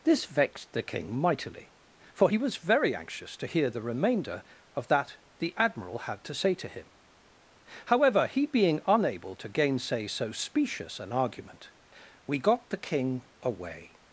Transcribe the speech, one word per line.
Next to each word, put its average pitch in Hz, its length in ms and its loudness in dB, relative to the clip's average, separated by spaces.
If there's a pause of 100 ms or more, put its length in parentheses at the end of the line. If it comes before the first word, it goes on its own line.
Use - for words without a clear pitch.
This 311 220 4
vexed - 480 0
the 117 80 -2
king - 340 -6
mightily, 170 580 -2 (400)
for 185 160 6
he 208 100 4
was 240 200 -2
very 202 380 2
anxious - 420 -10
to 131 100 -6
hear 147 220 2
the 113 120 -6
remainder 123 600 -2 (320)
of 123 120 -6
that 143 300 2 (220)
the 170 180 -4
admiral 117 420 -2
had 104 260 -8
to 147 100 -10
say 190 200 0
to - 140 -10
him. - 220 -14 (960)
However, 240 400 6
he 277 180 0
being 180 420 4
unable 127 480 2
to - 140 -12
gainsay 127 580 0
so 110 240 -4
specious - 680 -4
an 98 140 -10
argument, - 580 -4 (540)
we 143 140 -2
got 220 300 2
the - 80 -6
king 131 480 -2 (180)
away. 87 520 -6 (180)